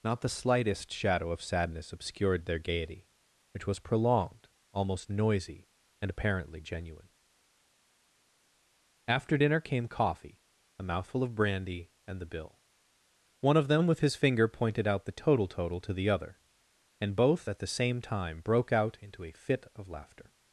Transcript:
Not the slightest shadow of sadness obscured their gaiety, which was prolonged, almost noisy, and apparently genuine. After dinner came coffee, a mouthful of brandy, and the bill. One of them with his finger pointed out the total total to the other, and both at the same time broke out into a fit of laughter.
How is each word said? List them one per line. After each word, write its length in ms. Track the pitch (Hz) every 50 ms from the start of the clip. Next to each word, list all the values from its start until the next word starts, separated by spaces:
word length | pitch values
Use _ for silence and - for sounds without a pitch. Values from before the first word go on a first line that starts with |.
| -
Not 180 | 113 120 -
the 80 | - 123
slightest 640 | - - - 123 123 123 120 107 95 - - -
shadow 400 | - - - 101 92 85 82 85
of 120 | 85 - -
sadness 500 | - - 87 85 82 80 80 78 - -
obscured 540 | - - - - - 101 95 92 87 82
their 100 | - 85
gaiety, 520 | 80 80 - 85 85 82 82 - 92 _ _ _ _ _ _ _ _ _ _ _
which 140 | 101 -
was 120 | 101 98 -
prolonged, 720 | _ - 120 110 113 120 123 110 90 - - - - _ _ _ _ _ _
almost 380 | 98 98 95 95 90 - -
noisy, 560 | 101 101 107 110 107 98 - - 76 92 - _ _ _ _ _ _ _
and 80 | 104 98
apparently 500 | - - - 107 98 92 - - 82 80
genuine. 500 | 78 - 90 82 85 82 78 80 95 _ _ _ _ _ _ _ _ _ _ _ _ _ _ _ _ _ _ _ _ _ _ _ _ _ _ _ _ _ _ _ _ _ _ _ _ _ _ _ _
After 320 | - 120 131 - - 160
dinner 240 | 139 147 147 156 160
came 280 | - - 135 123 120 117
coffee, 520 | - - 113 92 82 - - 73 - _ _ _ _ _ _ _ _ -
a 40 |
mouthful 400 | 95 90 85 92 95 - - 131
of 120 | 131 123 113
brandy, 580 | 107 107 101 98 95 95 92 90 87 85 _ _ _ _
and 140 | - 98 92
the 60 | 87
bill. 340 | 80 85 82 78 - - _ _ _ _ _ _ _ _ _ _ _ _ _ _ _ _ _
One 160 | - 139 147
of 120 | 160 143 135
them 180 | 151 156 175
with 140 | 175 160 -
his 160 | - 143 -
finger 320 | - - 135 127 110 113 110
pointed 400 | - - 120 113 104 - 101 104
out 160 | 101 95 -
the 80 | -
total 360 | - - - 160 147 120 101 92
total 320 | - - 87 85 87 87
to 100 | - -
the 160 | 95 92 95 104
other, 320 | 101 87 80 - - _ _ _ _ _ _ _ _ _ _ _ _ _
and 160 | 107 104 98
both 340 | 101 123 139 165 170 - 107
at 100 | 101 _
the 80 | 98
same 340 | - - - 123 123 123 123
time 400 | - - 110 101 90 82 80 85
broke 320 | - - 110 120 120 -
out 260 | 123 110 107 110 - -
into 240 | 104 101 - - 92
a 80 | -
fit 340 | - - - - 135 127 - - _
of 140 | - 101 95
laughter. 440 | 85 73 76 - - - - - _ _ _ _